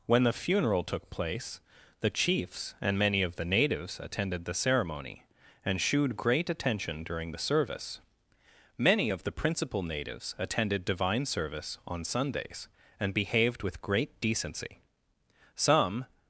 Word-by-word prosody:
When 120 +2 +6
the 120 -1 +4
funeral 180 - +2
took - - -6
place, - - -5 0.4
the - - +2
chiefs - - 0
and 100 0 +1
many 100 -1 +4
of 90 -2 -1
the 85 - -4
natives 95 +3 +2
attended 90 -4 -4
the 85 - -4
ceremony, 90 - 0 0.4
and 95 -1 0
shewed 140 +4 +2
great 125 +9 +2
attention 105 - -2
during 80 0 -5
the 75 - -10
service. - - -1 0.8
Many - - +5
of - - -3
the - - -3
principal 155 -9 -1
natives 80 -4 -5
attended 100 -5 -1
divine 100 +8 +1
service 75 - -3
on 85 -1 -6
Sundays, 130 - -3 0.3
and 100 -1 -1
behaved 115 +3 +3
with 90 -5 -5
great 100 +9 -1
decency. 110 -2 -2 0.7
Some 115 +8 +4
100 Hz, 140 wpm, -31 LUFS, 90-120 Hz, 0.8 s, When